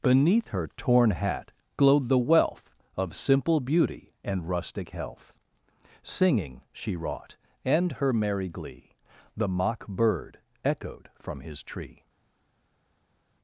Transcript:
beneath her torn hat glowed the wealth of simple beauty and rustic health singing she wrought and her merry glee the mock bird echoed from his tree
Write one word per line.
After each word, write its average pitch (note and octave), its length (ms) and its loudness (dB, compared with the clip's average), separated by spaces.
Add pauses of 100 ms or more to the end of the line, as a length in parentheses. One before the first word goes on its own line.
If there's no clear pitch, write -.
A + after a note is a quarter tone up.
beneath C#3+ 460 4
her F2 200 -2 (100)
torn A#2+ 340 4
hat D#2+ 400 -4 (260)
glowed C#3 320 4
the C3 80 4
wealth C3 560 0 (240)
of F#2 180 -2
simple C#3 440 2
beauty C#3 640 -2
and F2+ 260 -2
rustic F2 400 -4
health - 440 -10 (680)
singing F#2 600 0 (120)
she - 220 -4
wrought D#2 420 -8 (260)
and D#3+ 300 0
her C3+ 180 0
merry G#2 380 0
glee C#2+ 460 -12 (420)
the G#2+ 120 0
mock F#2 380 -2
bird F#2+ 520 -2 (240)
echoed E2 460 -4 (100)
from C#2+ 220 -8
his D2+ 200 -12
tree - 420 -12 (1400)